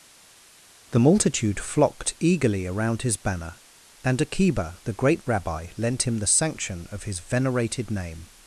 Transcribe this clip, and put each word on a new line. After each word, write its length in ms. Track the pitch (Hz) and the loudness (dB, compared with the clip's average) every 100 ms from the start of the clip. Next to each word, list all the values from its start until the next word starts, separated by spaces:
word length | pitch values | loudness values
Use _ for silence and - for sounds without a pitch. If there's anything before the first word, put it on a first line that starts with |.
| - - - - - - - - - | -20 -20 -20 -20 -20 -20 -20 -20 0
The 100 | 117 | 4
multitude 600 | 127 208 170 - 107 98 | 6 6 4 0 -2 -2
flocked 560 | - - 139 - - - | -2 2 2 2 -8 0
eagerly 460 | 165 180 127 98 90 | 2 4 2 0 -2
around 360 | 95 113 113 | -2 0 0
his 140 | 127 104 | -2 -2
banner, 440 | 110 92 82 - - - - - | -2 -4 -8 -14 -20 -20 -20 -4
and 160 | 131 127 | -2 0
Akiba, 580 | 156 - 190 113 82 90 | 0 2 2 2 -4 -6
the 80 | - | -8
great 300 | 101 131 165 - | 0 2 2 0
rabbi, 420 | 107 - 80 85 - | -2 -2 -6 -8 -4
lent 240 | 113 131 | -2 0
him 160 | 127 113 | -2 0
the 100 | 104 | 0
sanction 640 | - 160 - - 90 82 | 0 0 -4 -8 -10 -10
of 140 | 101 | -10
his 160 | 113 92 | -8 -10
venerated 680 | - 127 131 123 113 - 104 | -4 -2 0 0 -2 -4 -6
name. 420 | 104 87 80 80 - | -6 -6 -12 -16 -20